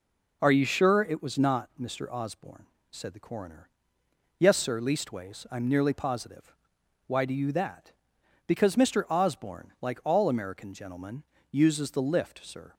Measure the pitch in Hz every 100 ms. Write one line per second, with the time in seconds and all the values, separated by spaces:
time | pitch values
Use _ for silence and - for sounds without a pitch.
0 | _ _ _ _ 143 139 131 - 190 208
1 | 202 156 143 139 139 127 110 - 120 -
2 | 139 120 110 - - - - _ _ -
3 | 104 98 - 113 90 80 - _ _ _
4 | _ _ _ _ 180 190 - 117 123 -
5 | - 98 95 98 - 123 120 143 143 131
6 | 139 120 - 92 _ _ _ _ _ _
7 | - 127 131 135 139 147 180 90 _ _
8 | _ _ _ _ - 170 202 208 262 208
9 | - 165 190 131 107 87 85 _ 123 123
10 | 151 185 196 120 98 92 101 95 98 90
11 | 95 131 _ _ _ 139 156 151 143 -
12 | 135 165 - - - - 85